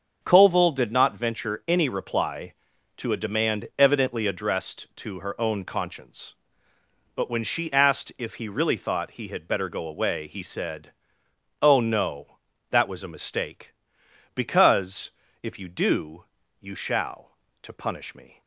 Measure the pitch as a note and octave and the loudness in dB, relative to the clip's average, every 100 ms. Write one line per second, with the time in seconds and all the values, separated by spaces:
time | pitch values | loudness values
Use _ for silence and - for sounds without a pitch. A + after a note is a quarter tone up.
0 | _ _ - F3+ G3 F3 F3 C3 A2+ B2 | _ _ 6 8 10 8 2 2 0 4
1 | C3 G2+ A#2 A2+ A2 G#2+ - F3+ D3 G2 | 2 2 -2 -2 -4 -4 0 0 2 -2
2 | - G#2 D#2 D2 F2 _ _ _ _ - | -2 -2 0 -4 -12 _ _ _ _ -8
3 | B2 G#2 G2+ A2 A2 G#2+ A2+ - C#3 C3+ | -4 -2 -2 -2 0 -2 -6 4 4 4
4 | C3 A#2 G#2 F#2+ G#2+ F#2+ - - - - | 0 0 -2 -2 -2 -2 -4 -14 -16 -10
5 | A#2 F#2 G2 - A2+ G#2 F#2 G#2 F2 - | -10 -6 -8 -2 -2 -2 -4 -4 -6 -10
6 | B1+ - - _ _ _ _ _ _ _ | -16 -16 -16 _ _ _ _ _ _ _
7 | _ - B2 A#2 A2 - E3 C#3 C#3+ C3+ | _ -6 -2 -2 -4 -4 0 4 4 2
8 | - - A2+ - A2 G#2 E3 A2+ - F2+ | -6 -8 -10 -6 -6 -2 0 0 -2 -2
9 | E2+ - G#2 F#2+ D#2+ G#2 F#2 F#2 E2 D#2+ | -4 -10 -10 -10 -4 -2 -2 -4 -6 -2
10 | G#2+ E2+ D#2 G2+ F2 - F2 D#2 D2+ _ | -2 -2 -6 -10 -8 -6 -6 -8 -14 _
11 | _ _ _ _ _ _ D3 C3+ A2+ A2 | _ _ _ _ _ _ 6 6 4 0
12 | F2+ C#2+ - _ _ _ _ A#2+ G2+ F#2 | 0 -4 -16 _ _ _ _ 0 0 -6
13 | F2+ D#2 - A2+ D#2+ - - _ _ _ | -10 -8 -6 -4 -6 -10 -20 _ _ _
14 | _ _ _ - A#2+ F3+ F3 G#2+ F#2 - | _ _ _ -8 0 4 6 6 0 -10
15 | - _ _ _ - - F2+ F2+ G#3 A#2 | -12 _ _ _ -10 -8 -12 -2 0 0
16 | D#2 E2 _ _ _ _ G2 G2 - A#2 | -2 -14 _ _ _ _ -12 -10 -2 -2
17 | D2 - - _ _ _ - - A#2 E2 | -2 -8 -20 _ _ _ -20 -8 -6 -6
18 | - - B1+ - | -12 -16 -20 -20